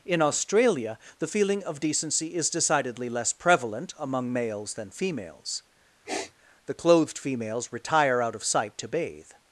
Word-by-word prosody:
In 175 -2 +1
Australia 145 - +3 0.2
"the 160 - -3
feeling 200 +3 +1
of 160 -4 -8
decency 155 0 +1
is 155 -4 +2
decidedly 130 -7 +1
less 120 -1 0
prevalent 175 - +2
among 130 -4 -4
males 110 -4 -4
than 105 -4 -10
females;" 125 - -5 1.1
the - - -4
clothed 165 -2 +5
females 120 -4 -4
retire 125 0 +3
out 115 -1 -1
of 110 - -8
sight - - +1
to - - -7
bathe. 75 +1 -5
140 Hz, 145 wpm, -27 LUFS, 115-165 Hz, 1.1 s, clothed